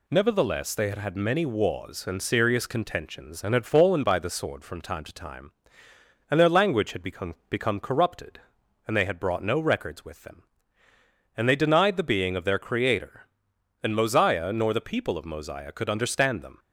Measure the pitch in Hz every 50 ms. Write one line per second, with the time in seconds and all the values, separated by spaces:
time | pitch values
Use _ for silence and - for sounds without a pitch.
0 | _ _ 143 180 208 240 107 196 151 101 80 71 71 - - - 110 101 98 98
1 | 104 101 87 95 101 110 131 160 170 139 110 107 107 90 71 64 - - - -
2 | - - 92 95 - - 127 117 117 120 123 120 - - - 113 104 - - 90
3 | 78 - - - - 78 82 - - 101 117 123 113 - - 151 170 190 190 156
4 | 127 104 95 87 80 87 - - - 80 69 71 - - 92 85 - - 95 87
5 | 80 - - - - 78 65 64 69 69 _ _ _ _ _ - - - - -
6 | _ _ _ _ _ _ 143 156 170 170 170 185 208 202 143 110 95 - - 107
7 | 87 95 - - 98 87 82 _ _ _ - 104 - 113 104 98 - - 131 143
8 | 175 175 - - - - _ - - _ _ _ _ _ _ _ _ - 110 107
9 | 95 95 95 85 98 92 87 85 87 101 123 156 160 156 117 - - 85 76 -
10 | _ - 73 - - - - 85 _ _ _ _ _ _ _ _ _ _ _ _
11 | _ _ _ _ _ _ _ - 113 123 135 139 156 151 156 165 190 208 190 185
12 | 175 139 113 95 92 92 92 90 82 98 98 98 - - 123 117 123 131 120 92
13 | - - - - - _ _ _ _ _ _ _ _ _ _ _ - 113 107 110
14 | 113 113 110 151 190 190 120 82 80 92 107 113 113 110 107 113 - - 214 240
15 | 233 - 98 80 73 82 80 78 76 78 71 71 71 71 - - 113 104 104 110
16 | 123 - - - 139 135 123 90 69 65 65 _ _ _